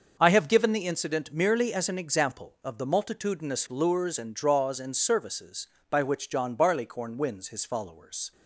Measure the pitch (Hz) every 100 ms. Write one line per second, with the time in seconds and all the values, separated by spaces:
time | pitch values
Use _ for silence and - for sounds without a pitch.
0 | _ _ 170 208 147 226 226 220 180 160
1 | 160 156 - 151 190 226 240 190 175 185
2 | 165 156 139 - - _ - 110 131 185
3 | 202 - 202 175 151 127 - 131 170 180
4 | 180 147 113 107 147 143 135 131 131 127
5 | - 226 110 - 90 - - _ _ 147
6 | 135 139 - 143 123 117 170 160 113 -
7 | 117 117 147 98 95 107 - 117 98 82
8 | - - - _